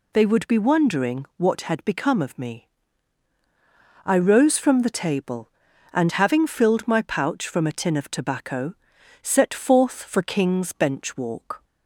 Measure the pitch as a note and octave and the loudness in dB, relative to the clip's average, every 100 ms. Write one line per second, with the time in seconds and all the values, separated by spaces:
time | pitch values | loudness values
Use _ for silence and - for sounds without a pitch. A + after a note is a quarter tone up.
0 | _ A3 G#3+ A3+ - A3+ G#3+ D#4+ C#4+ D3+ | _ 0 2 2 0 0 2 2 2 0
1 | B2 B2+ C#3 _ F3 - - E3 - F#3 | -4 -6 -12 _ -2 -2 -6 -4 -4 -4
2 | C#4 A#3+ C3 - B2 A#2 _ _ _ _ | -2 -2 -2 -6 -12 -12 _ _ _ _
3 | _ _ _ _ _ _ _ _ _ _ | _ _ _ _ _ _ _ _ _ _
4 | - F#3 F3+ G#3+ D4+ - - B3+ A#3+ - | 0 2 6 6 6 4 2 2 0 -2
5 | E3+ C#3 - A#2+ A2 _ _ _ _ - | -2 -4 -4 -12 -12 _ _ _ _ 0
6 | E3+ - G3+ D#4 D#4+ - A3 A3 - A3+ | 0 2 2 2 0 2 2 2 0 -2
7 | - - C#3+ - - F3+ D#3 - F3+ D3+ | -2 -4 -4 -4 -6 -2 -2 -4 -4 -4
8 | - - C#3 B2+ - C3 C#3 - _ _ | -4 -8 -6 -8 -6 -6 -6 -10 _ _
9 | _ _ - - C4 - - B3+ B3+ - | _ _ -2 0 0 -2 4 4 4 -4
10 | - G3 - - F3+ F#3 F3+ - D3+ C#3 | -4 -4 -2 -2 0 0 -4 -2 -2 -2
11 | - - A#2+ A2+ _ - _ _ | -10 -8 -8 -10 _ -16 _ _